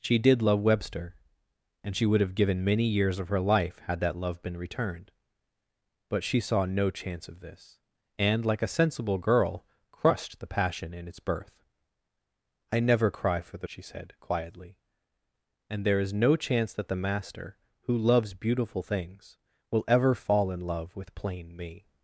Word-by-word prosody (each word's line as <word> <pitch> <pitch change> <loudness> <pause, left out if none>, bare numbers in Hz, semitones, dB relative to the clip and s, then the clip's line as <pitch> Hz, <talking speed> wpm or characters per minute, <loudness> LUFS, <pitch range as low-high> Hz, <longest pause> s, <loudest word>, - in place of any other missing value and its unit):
She 120 - +4
did 130 +1 +6
love 105 -1 +4
Webster, 100 -5 0 0.7
and 100 -2 -6
she 110 - +2
would 105 0 +4
have 95 -2 0
given 95 -2 +1
many 105 +4 +3
years 100 -4 +1
of 95 - -5
her 100 0 0
life 95 -2 +2
had 90 -1 -3
that 85 0 -1
love 90 -1 -5
been 90 -1 -7
returned. 90 0 -6 1.0
But - - -2
she 125 - +1
saw 100 -4 +1
no 95 +1 0
chance 90 -2 -8
of 85 - -17
this, 85 -3 -19 0.4
and, 105 +3 +2
like 110 -1 0
a - - -3
sensible 120 - +1
girl, 90 - +2 0.3
crushed - - +1
the - - -11
passion 90 -4 -2
in 85 0 -11
its 85 - -14
birth. - - -6 1.1
"I 115 - +2
never 115 -3 +4
cry 90 -2 -1
for 85 - -15
the," - - -8
she - - -11
said, - - -14
quietly 85 +2 -6 0.9
"and 105 -1 -6
there 100 -1 +3
is 100 0 -2
no 120 +9 +5
chance 120 -8 -1
that 105 -3 -5
the 95 - -3
Master, 100 -1 -5 0.2
who 120 -1 0
loves 115 -3 +3
beautiful 115 -1 -2
things, 95 0 -7 0.3
will 110 -1 +1
ever 125 +2 +5
fall 105 -3 +1
in 90 -1 -6
love 85 0 -6
with 95 -1 -12
plain 90 -4 -8
me. 85 -2 -12
100 Hz, 175 wpm, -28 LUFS, 90-110 Hz, 1.1 s, did